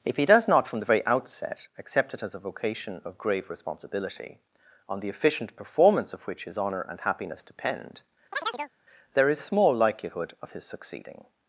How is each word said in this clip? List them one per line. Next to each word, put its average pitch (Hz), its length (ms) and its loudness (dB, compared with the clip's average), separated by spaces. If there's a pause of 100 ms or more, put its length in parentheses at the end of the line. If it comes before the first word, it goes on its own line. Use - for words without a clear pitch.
If - 140 -2
he 143 80 2
does 214 220 8
not 151 200 6
from 117 120 -4
the 104 60 -4
very 110 200 4
outset - 600 -2 (100)
accept - 360 -2
it 127 100 -8
as 104 100 -8
a 98 60 -12
vocation 98 640 -6
of 92 120 -10
grave 98 320 0
responsibility, - 880 -8 (500)
on 98 100 -4
the 101 100 -6
efficient 123 460 0
performance 156 560 4
of - 160 -14
which - 180 -8
his 85 120 -8
honour 98 320 -2
and 87 100 -10
happiness 95 440 -4
depend, - 580 -8 (1120)
there 135 160 4
is 156 100 0
small 196 340 2
likelihood 101 680 0
of - 100 -14
his - 140 -12
succeeding." - 580 -14 (240)